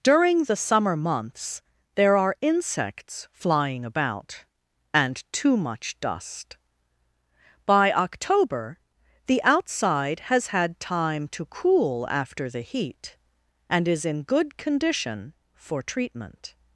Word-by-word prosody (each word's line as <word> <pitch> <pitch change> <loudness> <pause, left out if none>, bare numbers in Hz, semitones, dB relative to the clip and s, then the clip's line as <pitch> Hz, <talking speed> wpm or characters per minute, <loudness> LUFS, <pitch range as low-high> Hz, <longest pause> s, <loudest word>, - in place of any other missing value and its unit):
During 330 +4 +6
the 215 - +1
summer 205 -4 +2
months 135 -7 -4 0.3
there 200 0 +6
are 190 0 +2
insects 345 - -2
flying 145 -8 0
about 115 - -4 0.5
and 130 -4 +3
too 280 -3 +3
much 155 - -5
dust. - - -7 1.1
By 200 0 +7
October 375 - 0 0.5
the 260 -3 +2
outside 190 - +2
has 250 -1 +1
had 175 -3 -1
time 160 -4 -2
to 170 - -8
cool 145 - +1
after 140 -1 -3
the 120 0 -7
heat 120 - -7 0.5
and 175 0 +2
is 170 -3 +1
in 150 -3 -3
good 290 - 0
condition 280 - -2 0.2
for 145 -5 -7
treatment. 120 - -7
175 Hz, 115 wpm, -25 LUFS, -, 1.1 s, By